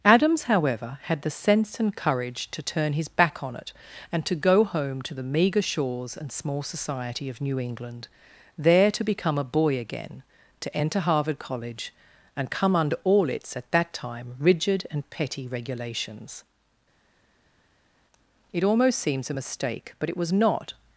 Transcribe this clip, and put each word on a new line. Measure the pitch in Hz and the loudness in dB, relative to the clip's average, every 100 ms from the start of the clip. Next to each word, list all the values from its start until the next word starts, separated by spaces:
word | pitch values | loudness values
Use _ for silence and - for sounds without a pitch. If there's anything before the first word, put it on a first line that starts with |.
Adams, | 202 233 302 330 | 8 8 6 2
however, | - 202 151 117 120 135 | 2 2 2 -2 -6 -10
had | - 151 | -4 -2
the | 151 | -2
sense | - - 208 214 - | 0 4 4 2 -2
and | 220 | -2
courage | - 165 127 123 120 - | 2 0 2 -2 -6 -8
to | - | -8
turn | - 170 151 | -4 0 0
his | 147 156 | 0 0
back | - 170 - | 4 4 2
on | 135 | -8
it, | 120 - - - - - | -8 -12 -18 -20 -20 -4
and | 165 | -4
to | - | -2
go | 165 180 190 | 0 4 4
home | 214 165 139 135 | 4 0 -2 -4
to | 131 | -8
the | 135 | -8
meagre | 127 151 190 208 | -2 2 4 2
shores | 196 - 135 123 123 - | -2 -2 -2 -2 -8 -10
and | 139 | -10
small | - 147 143 | -8 -6 -4
society | 143 - - 131 123 120 139 | -6 -8 -6 -6 -6 -6 -8
of | 117 | -4
New | 139 131 | -4 -2
England, | 123 117 120 120 120 _ - - - - | -4 -6 -10 -12 -16 _ -20 -20 -18 2
there | 151 175 202 | 6 6 6
to | - | 2
become | 214 202 165 143 | -2 0 0 0
a | |
boy | 131 156 156 131 | 0 2 2 0
again, | 113 120 107 - - _ _ _ | -4 -10 -10 -14 -18 _ _ _
to | - | -6
enter | 165 151 202 | -2 0 0
Harvard | 165 156 147 147 | 2 2 0 -4
College, | - 127 117 113 - _ _ _ _ | -6 -6 -6 -10 -12 _ _ _ _
and | - 131 | -6 -6
come | - 190 | 0 2
under | 180 151 - | 4 2 0
all | 185 202 151 | 2 4 2
its | 123 - | -4 -8
at | 131 - | -12 0
that | 170 170 | 0 0
time | - 120 120 123 123 | -6 -8 -8 -12 2
rigid | 151 170 202 190 - | 4 4 2 -2 -2
and | 147 - | -6 -6
petty | - 151 - 123 | -6 -4 -4 -6
regulations. | 120 120 120 120 113 - 110 113 - _ _ _ _ _ _ _ _ _ _ _ _ _ _ _ _ _ _ _ _ _ | -8 -6 -6 -6 -6 -8 -10 -14 -18 _ _ _ _ _ _ _ _ _ _ _ _ _ _ _ _ _ _ _ _ _
It | 175 | 0
almost | 190 226 254 233 | 2 4 4 2
seems | 156 135 123 | 0 -2 -2
a | 139 | -6
mistake, | - - 127 - - - | -6 -6 -4 -4 -12 -6
but | - | -4
it | 180 | -2
was | 170 | 0
not. | 190 220 147 - - _ | 2 2 0 -6 -18 _